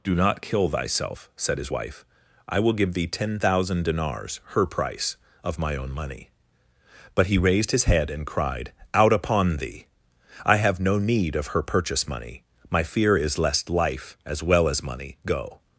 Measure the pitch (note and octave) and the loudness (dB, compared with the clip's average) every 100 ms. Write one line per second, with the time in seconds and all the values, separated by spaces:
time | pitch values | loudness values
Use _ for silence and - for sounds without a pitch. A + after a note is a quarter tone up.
0 | G2+ F2 G2 - - G#2+ F2+ B1+ B1 - | 0 2 2 0 -2 0 0 -2 -4 -4
1 | - - - - - C#2 B1+ B1+ A1+ - | -6 -10 -16 -8 -4 -4 -4 -6 -6 -12
2 | _ _ _ _ - F#2+ A2+ G#2+ G2 F2+ | _ _ _ _ -6 0 0 2 0 0
3 | E2+ - G#2+ G#2+ G2+ F#2 F#2 F2 E2 D#2+ | -4 -4 -4 0 2 2 0 0 0 -2
4 | D#2 G#1+ G1+ - - A#2+ F#2 - C2 G1+ | -4 -6 -10 -14 -4 0 0 0 -4 -4
5 | - - _ _ F2 E2 D#2 C#2+ C2 C2+ | -8 -8 _ _ -8 -4 -4 -4 -6 -6
6 | D2 C2 - _ _ _ _ _ _ - | -8 -10 -16 _ _ _ _ _ _ -20
7 | - - F#2 F#2+ F#2 G2 A2 B2 - E2+ | -4 0 4 4 4 4 2 2 4 4
8 | C#2+ D2+ D2+ - C#2+ B1+ A#1 _ - F#2+ | 2 -4 -6 -2 -2 -4 -10 _ 0 6
9 | A2 G#2+ - G#2+ F2+ D2 B1 - - _ | 6 6 2 2 2 0 -6 -10 -20 _
10 | _ _ _ - - G#2 G#2+ F2+ F#2 G2+ | _ _ _ -4 2 4 2 2 0 2
11 | G2+ A#2 E2+ C#2+ D2 E2+ - G2 - - | 2 2 0 -2 -2 -2 0 -2 0 -4
12 | - B1+ A1+ - _ _ - E2+ E2 A#2 | -4 -8 -10 -16 _ _ -4 -2 0 2
13 | G#2+ F#2+ D#2 D#2 D#2 D2 - E2+ D#2+ C2+ | 4 4 2 0 0 0 -2 0 0 -4
14 | - - - D2+ E2 F2 D#2+ C#2 C#2 B1+ | -12 -18 -8 -4 2 4 4 0 -6 -10
15 | C#2 - - D2+ A1 - _ | -12 -10 -4 -4 -6 -16 _